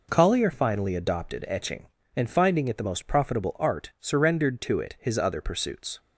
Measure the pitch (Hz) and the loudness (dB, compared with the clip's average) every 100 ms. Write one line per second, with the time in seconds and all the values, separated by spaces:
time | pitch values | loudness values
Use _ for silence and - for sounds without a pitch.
0 | _ - 175 247 214 - 123 101 98 90 | _ 4 6 6 0 0 0 0 0 0
1 | 87 87 82 - - 95 - - - _ | -2 -2 -4 -10 -6 -6 -6 -10 -14 _
2 | _ - 117 - 185 165 131 110 104 92 | _ -4 0 4 4 2 -2 -2 -4 -4
3 | - 147 135 - 90 - 156 85 - _ | 0 0 2 -2 -2 -2 -2 -2 -8 _
4 | - 143 156 165 143 123 - 98 52 - | -2 2 2 2 0 -2 -2 -2 -2 -6
5 | 127 110 90 76 - 85 73 - - - | -4 0 0 -2 -4 -4 -6 -6 -12 -12
6 | _ | _